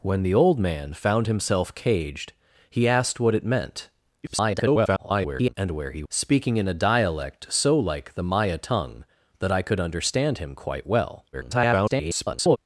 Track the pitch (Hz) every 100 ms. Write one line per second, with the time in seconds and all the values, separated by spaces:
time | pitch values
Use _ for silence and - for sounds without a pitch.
0 | 98 98 92 101 180 143 92 76 73 76
1 | 104 110 113 107 - 98 90 - 127 98
2 | 73 71 - _ _ _ _ 120 117 123
3 | 123 - 117 107 107 127 71 - - _
4 | _ _ - - 107 101 107 107 104 95
5 | - 101 92 67 123 - 95 76 69 78
6 | 73 - - 139 131 113 95 82 101 120
7 | 98 78 69 _ - - 143 156 92 73
8 | - - 90 95 104 80 - 117 65 57
9 | - _ _ _ 95 95 92 95 85 85
10 | - 127 151 127 71 69 - 67 - 113
11 | - - _ - 62 123 120 104 104 135
12 | - - - - 180 -